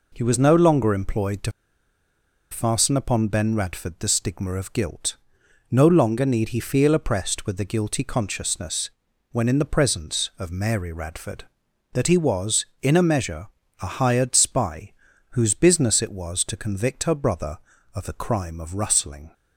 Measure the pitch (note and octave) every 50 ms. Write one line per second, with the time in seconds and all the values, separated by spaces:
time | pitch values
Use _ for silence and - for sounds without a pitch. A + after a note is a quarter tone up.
0 | _ _ - - A#2+ A#2 A#2+ A#2 C3+ D3 E3 E3+ F3 E3 D3+ C#3 A2+ G#2+ G2+ G2
1 | G2 - - A2 G2 G2 G#2 G2 - G#2+ - _ _ _ _ _ _ _ _ _
2 | _ _ _ _ _ _ _ _ _ _ - - - A#2 A2+ A2 - - C#3 C3+
3 | - - B2+ A2+ A2 G#2+ - G#2+ G#2+ A2 A2 G#2+ F#2+ F2+ - - - F#2 E2 _
4 | - G#2 - - - G#2+ F2 - G2+ F#2 F#2 F#2 F#2+ - - B2 G2+ D#2 C#2+ -
5 | - - - _ _ _ _ _ _ _ _ _ _ _ A#2 B2 C#3 E3+ F3+ E3
6 | B2+ A2 A2+ A#2+ C3+ C3+ B2+ A2 A2 G#2+ A#2 A#2 - - - C#3 C#3 D3+ D#3 D#3
7 | - - A#2 F#2+ - - - - - - G2 F#2 G#2 - - A2 G#2 G#2 - -
8 | - - - B2+ G#2+ F#2+ - - G2 - - - F#2 - - - - - _ _
9 | _ _ _ _ _ _ - A#2+ A#2 B2 B2+ C#3+ D3+ - - D#3+ D3 - - F2+
10 | D#2 C2+ - - - - _ - G2 D#2+ F2 F#2 G2+ A2 A#2 G#2 F2+ E2+ D#2+ E2
11 | D#2+ D#2+ - - - G2+ G2 - - _ _ _ _ _ _ _ _ _ - B2
12 | B2 - F3 F3+ D#3+ C3+ G2+ F2+ F#2 A2 A2 - - _ _ _ - C3 D3+ F3+
13 | F3+ E3 D#3 C3+ - - E2 D2+ F#2+ - _ _ _ _ _ _ - F#2 - -
14 | C3 B2 A#2+ B2 C3 B2+ - - - - _ C3+ A2+ F2 D2+ D#2+ G2+ - _ _
15 | _ _ _ _ _ _ - B2 A#2 A2 - - - F3 E3+ - C#3 A2+ - -
16 | A2+ - G2+ F#2+ F2 E2+ F2 - - - - - - G#2+ G2 F#2 A2 C3 C3 -
17 | - E3+ E3 C#3+ C#3 B2+ F#2 - - D2 D2+ - _ _ _ _ _ _ _ G#2
18 | - - - - - - B2 G2+ F2+ E2 D#2+ E2 E2 E2 F2+ G2+ G#2+ - - -
19 | - - C#2+ C#2 D2 D#2+ _ _ _ _ _